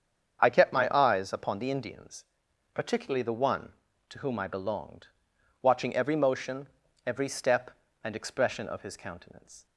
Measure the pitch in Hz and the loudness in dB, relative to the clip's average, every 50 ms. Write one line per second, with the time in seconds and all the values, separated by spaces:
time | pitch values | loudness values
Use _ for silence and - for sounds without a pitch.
0 | _ _ _ _ _ _ _ - - 123 - - - - - 135 117 - - 143 | _ _ _ _ _ _ _ 4 4 6 8 6 4 6 4 0 2 4 4 4
1 | 139 123 104 95 98 - - 110 - 117 104 98 120 131 135 139 117 95 92 - | 6 6 4 2 0 -4 -8 -6 -4 -4 -4 -2 -2 -2 -2 -4 -4 -8 -12 -14
2 | - - - - - _ _ _ _ _ _ _ _ _ _ - 151 - 240 233 | -18 -18 -20 -20 -20 _ _ _ _ _ _ _ _ _ _ -6 -4 -2 -4 -4
3 | - - 139 127 117 117 117 113 135 131 104 80 - - _ _ _ _ _ _ | -2 -2 -2 -2 0 -2 -2 0 2 2 2 0 -4 -12 _ _ _ _ _ _
4 | _ _ - - - 139 120 104 95 92 - 95 95 107 107 90 69 - - - | _ _ -14 -8 -6 -4 -2 -2 -4 -4 -6 -4 -4 -4 -4 -4 -8 -12 -18 -20
5 | - - _ _ _ _ _ _ _ _ _ _ - 127 123 - - 127 - 123 | -20 -20 _ _ _ _ _ _ _ _ _ _ 4 4 4 4 0 -2 0 0
6 | 123 143 156 156 143 135 131 - - - 131 135 143 - _ _ _ _ _ _ | 0 0 2 2 2 2 2 0 -6 -8 -8 -10 -12 -16 _ _ _ _ _ _
7 | _ 123 117 135 139 135 - - - 131 120 123 - - - _ _ _ _ _ | _ -6 -4 -4 -4 -4 -4 -2 2 2 2 2 0 -6 -20 _ _ _ _ _
8 | - 110 104 107 - - _ - 127 120 - - 110 - 85 95 - 101 - - | -10 -8 -8 -8 -10 -8 _ 0 0 0 0 -4 -8 -8 -8 -8 -10 -12 -12 -10
9 | - 98 87 90 - - - - _ _ - - _ _ _ | -12 -12 -12 -12 -16 -20 -20 -20 _ _ -20 -20 _ _ _